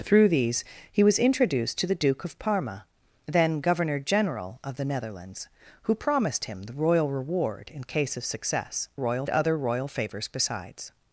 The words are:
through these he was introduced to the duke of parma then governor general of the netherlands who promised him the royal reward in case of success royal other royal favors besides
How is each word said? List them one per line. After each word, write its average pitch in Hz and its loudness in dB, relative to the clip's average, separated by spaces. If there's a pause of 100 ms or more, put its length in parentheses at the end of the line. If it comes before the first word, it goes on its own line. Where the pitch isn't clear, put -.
through 214 8
these 123 2 (280)
he 208 4
was 202 6
introduced 196 2
to 180 -2
the 185 0
duke 139 2
of - -10
parma 143 -4 (400)
then 160 2
governor 160 0
general 135 -2
of 135 -8
the 139 -4
netherlands 110 -6 (360)
who 226 2
promised 233 0
him 98 -8
the 113 -10
royal 156 2
reward 139 -2
in 139 -10
case - -2
of 123 -8
success - -6
royal 127 -2
other 160 2
royal 127 -2
favors 107 -6
besides - -6 (220)